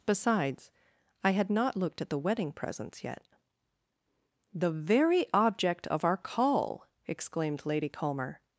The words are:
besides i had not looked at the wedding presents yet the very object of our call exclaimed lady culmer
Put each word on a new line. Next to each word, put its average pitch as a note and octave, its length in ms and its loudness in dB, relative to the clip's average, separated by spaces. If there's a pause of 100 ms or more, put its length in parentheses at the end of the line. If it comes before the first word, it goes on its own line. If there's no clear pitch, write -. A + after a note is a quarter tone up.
besides G3+ 640 0 (520)
i G3 80 4
had F#3+ 180 2
not A3+ 260 2
looked F#3 260 -2
at D3+ 80 -6
the D3+ 80 -2
wedding F3 340 -2
presents - 520 -8
yet - 240 -10 (1300)
the F3 180 0
very B3+ 640 2
object G3 540 2
of D#3 160 0
our F3+ 140 4
call - 720 0 (180)
exclaimed D#3 600 -4
lady D3+ 240 0
culmer C#3+ 520 -4 (160)